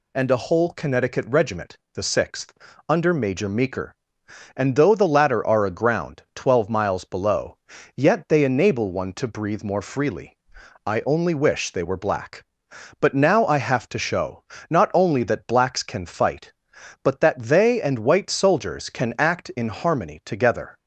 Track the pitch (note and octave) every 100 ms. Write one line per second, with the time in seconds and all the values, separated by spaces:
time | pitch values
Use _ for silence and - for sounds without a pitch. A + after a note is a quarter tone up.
0 | _ B2+ C3 B2+ - E3 E3+ - D3+ B2+
1 | B2 - G#2 D3 D3+ F2+ D#2 - _ -
2 | - - F#2 - - _ - - - D#3+
3 | F3 E3+ G#2 F#2 G#2 G#2+ C3 - - _
4 | _ _ _ - - - C3+ B2+ E3+ G#3+
5 | F#3+ C#3+ D3 A2+ - A2 G2 F2 A2+ G#2+
6 | C2+ C#2 _ - C3+ B2+ G#2 A2+ G#2 F#2
7 | - F#2+ G2+ F2 C2 - _ - - -
8 | C#3+ F3 - D#3 C3+ C3 G3+ C#3 G2+ F2
9 | F#2 - B2 G#2+ G#2 G#2+ G#2+ G2 - C3
10 | C#3+ E2 C#2+ _ _ - - _ - A2+
11 | - D#3+ F3 D3+ C#3 - - F#2+ E2+ F#2
12 | G2+ E2 - - _ _ _ - - _
13 | D3 C#3 D3 G#3+ G#3 D3 A2+ B2 - A2
14 | - G2 C#2+ - _ - - E3 - D#3+
15 | F#3 C3+ G#2+ G#2+ - A#2+ B2+ - - G#2
16 | F2 - G2+ C#2+ - _ _ - - -
17 | - - D#3+ C3 A2+ D#3+ A3+ A#3+ C#3+ B2+
18 | A2 F3+ - - G3 D#3+ F#2+ C#2 - -
19 | A#2 - D#3 F3 - - A2+ G2+ F3 D3
20 | D#2+ D2+ - G#2 A#2+ G#2 - -